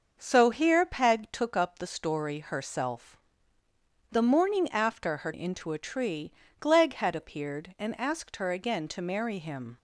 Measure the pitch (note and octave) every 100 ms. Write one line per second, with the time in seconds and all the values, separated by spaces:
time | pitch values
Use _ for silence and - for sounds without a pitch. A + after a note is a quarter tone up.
0 | _ _ - B3+ A#3+ A3+ E4 E4 F4+ -
1 | B3 A3+ G#3+ - A#3 F#3 F3 - F3+ -
2 | D#3+ D#3 D3+ D3 - C#3+ - - B2+ A#2+
3 | - _ _ _ _ _ _ _ _ _
4 | _ A3+ A#3 D4 F#4+ G4+ E4+ G#3 A3 -
5 | F3 D3 D#3+ - F3 F#3 E3 D#3 - C4+
6 | A#3+ D#3 D#3 _ _ _ D4 E4 D#4+ -
7 | G3 D#3+ - D3+ C#3+ C#3+ F3 - G#3+ -
8 | C4 D#4+ - - F#3 F3+ A#3+ G#3 D#3 -
9 | F3 G3 A#3 G3 D#3 C3+ A#2 A#2+